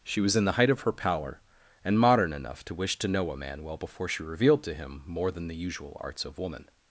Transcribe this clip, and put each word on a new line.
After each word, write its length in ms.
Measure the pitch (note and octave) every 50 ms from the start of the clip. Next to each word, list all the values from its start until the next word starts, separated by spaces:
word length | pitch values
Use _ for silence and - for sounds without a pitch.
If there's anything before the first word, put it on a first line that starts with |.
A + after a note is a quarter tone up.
| _
She 180 | - - G#2+
was 140 | G2 G2+ G2+
in 100 | A2 G2+
the 80 | G2 F2+
height 160 | - A#2+ B2+
of 120 | C3+ -
her 100 | - A#2
power, 500 | G#2+ - - F#2 E2+ D#2 D2 C#2 C2+ - _ _ _ _ _ _ _ _ -
and 160 | F#2 G#2 A2
modern 340 | A#2+ A#2+ B2 A2+ F#2+ E2 D2+
enough 320 | C#2+ C2+ A#1+ C2 - -
to 100 | - E2+
wish 220 | E2+ F#2+ F#2+ - -
to 80 | -
know 240 | G2 F#2 G2 F#2 D#2+
a 60 | C#2
man 260 | C2+ C#2 C#2 C#2 C#2+ D2+
well 140 | D#2+ D#2+
before 300 | D#2 - - - - F#2
she 160 | E2+ - - E2
revealed 400 | D#2 E2 E2 A2+ C#3 D3+ C#3+ -
to 100 | - D#2
him 300 | C#2 D2+ C2+ C#2+ D2 C#2
more 260 | E2 E2+ E2 F2+ F#2
than 160 | - F2 E2+
the 80 | E2 E2
usual 420 | E2 F2 F2+ D#2+ - D2 C#2+ - -
arts 260 | - C#2+ C#2+ - -
of 120 | - D2+
woman. 320 | - F#2 F2+ D2+ - - - _ _ _ _